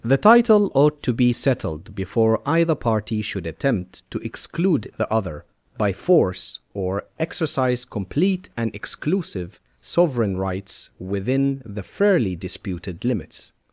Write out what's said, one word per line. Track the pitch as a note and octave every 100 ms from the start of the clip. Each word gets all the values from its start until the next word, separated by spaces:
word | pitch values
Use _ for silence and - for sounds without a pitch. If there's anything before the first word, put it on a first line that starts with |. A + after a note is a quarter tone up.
The | A2+ C3+
title | G#3 A#3+ A3+ G#3+ G3+
ought | C3+ D3+ -
to | -
be | A#2 B2
settled | A#2+ C#3 B2 F#2 D#2+ -
before | G2 F#2+ A#2 A2+ A2+
either | - E3 E3
party | D#3 A#2+ G#2+ - G#2+
should | G#2 G2+
attempt | E2+ - C#3 G#2 F2+ - _
to | G#2+
exclude | A2+ - - - F#3+ D3 G#2 -
the | G2
other | A2 G2 D2 - _ _ -
by | G#2
force | F#2 - F3 F#2+ F#2 - - _
or | G2+ F#2 G2 - _
exercise | D#3+ - D#3 - B2+ B2
complete | - G#2+ F#2+ C#3+ G3 F#3 - -
and | A2+
exclusive | A2+ - - D3+ F#3+ - G2 F2 - _ _
sovereign | - - F3 B2 G#2 F#2
rights | F#2+ F#2 - - - _
within | F#2 G2 G2+ C3+ C#3 C3+
the | - G2+
fairly | - - G#3 F3+ G2+ F2+
disputed | F2+ - G2 F2 - F2
limits." | B2 A2 - - - _ _